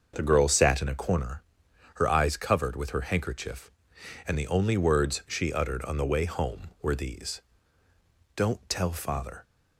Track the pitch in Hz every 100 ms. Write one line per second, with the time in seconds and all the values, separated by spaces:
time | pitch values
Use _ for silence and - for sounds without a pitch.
0 | _ - 76 76 69 - 71 65 67 67
1 | - 85 62 69 _ _ _ _ - -
2 | 69 78 76 - - 95 65 69 71 69
3 | 67 90 - - - - - _ _ -
4 | - - - 76 71 90 104 107 82 73
5 | 73 - - - 85 76 76 65 - 73
6 | 69 73 82 - 69 - - _ 76 69
7 | 65 - - - _ _ _ _ _ _
8 | _ _ _ - 104 - _ - 90 82
9 | - 69 69 - _ _ _